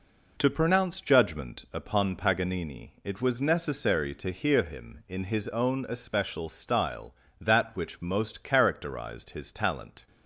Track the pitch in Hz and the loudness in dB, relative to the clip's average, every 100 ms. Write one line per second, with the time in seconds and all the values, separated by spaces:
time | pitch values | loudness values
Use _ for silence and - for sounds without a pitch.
0 | _ _ _ - 143 139 165 190 185 - | _ _ _ 2 2 4 2 2 2 -4
1 | - 110 104 78 64 57 - 87 - 104 | 6 6 6 0 -8 -10 -8 -8 0 2
2 | 98 87 98 90 90 92 82 62 57 _ | 2 2 0 2 0 -2 -4 -8 -14 _
3 | 101 95 127 117 143 170 - 139 113 85 | -8 0 0 2 0 2 0 0 2 2
4 | 71 69 95 - 147 135 80 69 57 - | 0 -2 -6 -2 2 4 2 -8 -12 -18
5 | - 92 92 107 104 113 127 135 127 120 | -8 -6 -2 -2 -2 -2 0 -2 -4 -6
6 | - 104 95 82 82 - - 117 78 57 | -2 -2 -2 -6 -6 -6 -2 0 0 -4
7 | 55 _ _ _ 95 113 113 92 82 - | -12 _ _ _ 2 4 2 -4 -6 -4
8 | 87 98 110 - - 135 110 - 73 64 | -2 0 -2 -6 0 4 4 2 -8 -6
9 | 57 58 - 76 69 - 104 69 52 - | -8 -10 -10 -10 -10 -2 -2 -2 -10 -18
10 | - _ | -20 _